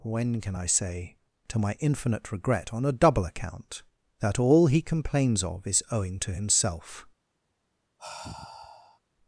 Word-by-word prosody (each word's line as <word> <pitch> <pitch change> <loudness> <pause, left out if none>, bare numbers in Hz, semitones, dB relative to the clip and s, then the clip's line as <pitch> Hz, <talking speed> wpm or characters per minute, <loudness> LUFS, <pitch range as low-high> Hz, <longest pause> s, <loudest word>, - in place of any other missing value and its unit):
when 115 0 -3
can 100 -2 -8
I 90 -1 -8
say, 90 0 0 0.3
to 110 - -4
my 105 0 -2
infinite 130 -9 -2
regret, 110 +5 -3
on 120 +5 -4
a 145 - +2
double 120 - +4
account, - - -12 0.4
that 105 +1 -2
all 155 +7 +7
he 160 +4 +3
complains 140 - -1
of 90 +2 -9
is 100 -1 +3
owing 95 -4 -4
to 95 +1 -4
himself! 100 -3 0
110 Hz, 135 wpm, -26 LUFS, 95-125 Hz, 0.4 s, all